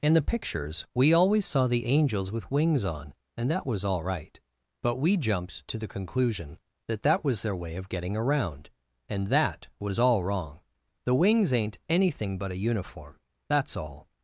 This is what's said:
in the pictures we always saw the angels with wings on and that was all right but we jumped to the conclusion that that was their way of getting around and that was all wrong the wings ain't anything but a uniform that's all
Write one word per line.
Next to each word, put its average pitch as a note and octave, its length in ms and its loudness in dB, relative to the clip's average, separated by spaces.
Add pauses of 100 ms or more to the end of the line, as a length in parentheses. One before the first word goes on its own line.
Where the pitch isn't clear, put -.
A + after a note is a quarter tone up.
in D3+ 120 4
the D#3+ 140 4
pictures D#2 680 -2
we C#3+ 180 4
always G3 320 4
saw C3 220 2
the A#2+ 180 0
angels A#2 460 2
with A2+ 180 -6
wings D3 340 2
on D2+ 300 -4 (240)
and A#2+ 140 -2
that F#3 160 -2
was G#2 180 -2
all F#2+ 180 0
right E2+ 380 -6 (420)
but A#2+ 140 0
we E3+ 220 2
jumped G2+ 500 -4
to A2+ 100 -6
the A2 140 -6
conclusion G2+ 680 -2 (300)
that A2+ 160 -4
that D#3 220 2
was B2 160 0
their G#2 140 -2
way E2+ 200 -6
of F#2+ 140 -6
getting F#2 260 -2
around A2 540 -2 (400)
and G2 180 -2
that C3 400 0 (100)
was G2+ 220 -2
all A#2 240 4
wrong F2 380 -4 (420)
the B2 100 0
wings F#3+ 380 4
ain't G#2+ 280 0 (100)
anything C#3+ 480 0
but F#2 160 -4
a - 20 -4
uniform F#2 640 -4 (300)
that's D3 260 0
all D#2 320 -8 (160)